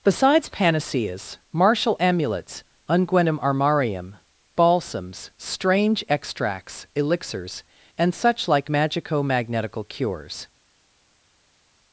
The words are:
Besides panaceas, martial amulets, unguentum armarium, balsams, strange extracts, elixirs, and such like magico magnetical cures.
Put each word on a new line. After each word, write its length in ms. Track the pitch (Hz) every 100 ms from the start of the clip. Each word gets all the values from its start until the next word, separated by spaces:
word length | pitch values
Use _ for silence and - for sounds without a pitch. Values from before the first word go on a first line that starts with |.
Besides 460 | - - 262 311 -
panaceas, 880 | - 180 160 - 135 104 92 - - _
martial 460 | 160 190 233 240 -
amulets, 640 | 180 175 135 95 - - _ _ -
unguentum 500 | 175 180 185 165 156
armarium, 720 | 139 135 143 147 123 92 90 104 _ _ _ -
balsams, 720 | 170 180 - 104 90 95 - _
strange 720 | - - 190 190 214 220 -
extracts, 800 | 143 - - 113 95 - - - 147
elixirs, 680 | 147 170 - 104 90 - _ _ _ -
and 160 | 175
such 340 | - 240 233 -
like 240 | 143 139
magico 540 | 147 151 170 - 151
magnetical 580 | 139 127 117 117 107 113
cures. 640 | 104 - 120 85 76 - - _ _ _ _ _ _ _ _ _ _ _ _ _ _